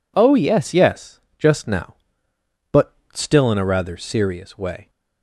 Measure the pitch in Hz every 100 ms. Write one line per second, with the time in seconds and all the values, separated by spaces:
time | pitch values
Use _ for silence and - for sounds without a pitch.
0 | _ 185 240 277 151 214 - 170 143 -
1 | - _ _ _ 151 147 - 92 - _
2 | _ _ _ _ _ _ _ 143 - _
3 | _ - - 151 123 101 95 95 90 87
4 | - 117 98 87 92 - 92 - _ _
5 | _ _